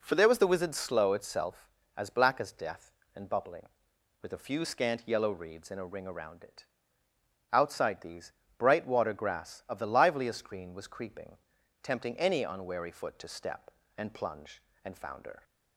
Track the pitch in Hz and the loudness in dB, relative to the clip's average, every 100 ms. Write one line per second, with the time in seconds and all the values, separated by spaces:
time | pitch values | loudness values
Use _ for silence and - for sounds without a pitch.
0 | - 156 214 247 190 175 170 139 - 117 | 2 6 6 8 6 4 2 -4 2 4
1 | 98 101 - - 85 - _ _ _ - | 4 2 -2 -4 -4 -8 _ _ _ -10
2 | 101 - 127 127 101 - - - - _ | -4 4 4 4 -10 -8 -10 -10 -18 _
3 | _ - 98 104 92 87 - _ _ _ | _ -16 -4 -4 -4 -16 -18 _ _ _
4 | _ _ 98 95 - 147 165 - 120 117 | _ _ -12 -12 -6 -4 -4 -2 0 0
5 | - 110 107 90 82 82 - 98 92 98 | -2 0 0 -2 -10 -14 -12 -10 -8 -8
6 | 92 85 80 85 - - _ _ _ _ | -8 -10 -12 -16 -20 -20 _ _ _ _
7 | _ _ _ _ _ 120 147 - 120 95 | _ _ _ _ _ 2 2 2 0 0
8 | 85 87 - _ _ _ 120 160 - 123 | -10 -14 -18 _ _ _ 6 6 4 2
9 | 110 101 104 85 82 - - 110 110 120 | 2 0 -2 -2 -8 -18 -10 -6 2 6
10 | 170 147 123 110 - 95 90 90 - - | 6 4 -4 -4 -10 -12 -12 -14 -14 -12
11 | 113 - - - _ _ _ _ - 123 | -12 -12 -18 -20 _ _ _ _ -6 -4
12 | - - 180 165 90 95 92 90 87 - | -4 0 0 0 -2 -6 -6 -6 -6 -8
13 | 80 - 85 - 90 - - _ _ - | -10 -10 -14 -10 -8 -10 -14 _ _ -10
14 | 107 - 95 76 73 - _ _ 98 92 | -10 -6 -8 -8 -18 -20 _ _ -14 -10
15 | 73 67 - - _ _ _ | -12 -10 -14 -16 _ _ _